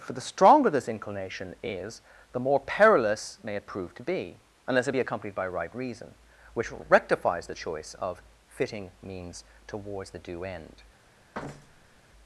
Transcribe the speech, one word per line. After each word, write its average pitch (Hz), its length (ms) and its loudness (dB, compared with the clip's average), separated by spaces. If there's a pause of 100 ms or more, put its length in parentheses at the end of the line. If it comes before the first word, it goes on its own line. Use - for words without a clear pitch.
For - 120 -10
the 123 140 -8
stronger 240 440 8
this 135 180 0
inclination 98 720 -8
is, 104 400 -8 (300)
the 123 80 -4
more 135 220 2
perilous 147 840 6
may 107 120 -6
it 98 120 -8
prove 90 280 -8
to - 80 -16
be, 98 360 -6 (280)
unless 123 200 2
it 135 60 -2
be 131 100 0
accompanied 110 340 -6
by 95 120 -4
right 87 280 -6
reason, 120 400 -10 (380)
which - 180 -4 (160)
rectifies 127 600 2
the 92 80 -10
choice 80 400 -10
of 92 280 -8 (240)
fitting 104 440 -6 (100)
means 90 420 -12 (240)
towards 101 440 -10
the 90 80 -12
due 87 260 -10
end. 85 380 -12 (1400)